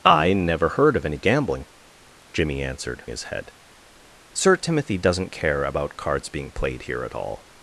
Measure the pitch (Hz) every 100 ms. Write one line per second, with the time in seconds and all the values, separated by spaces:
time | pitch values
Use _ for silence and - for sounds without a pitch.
0 | - 82 87 98 85 82 82 - 151 101
1 | 78 73 92 139 123 67 - - - -
2 | - - - - 78 69 67 69 - 62
3 | - 58 - - - - - - - -
4 | - - - - 190 185 - 156 - 95
5 | 92 90 92 - 80 71 69 73 73 -
6 | - 71 - 76 65 - 69 64 - 62
7 | 60 58 50 52 - -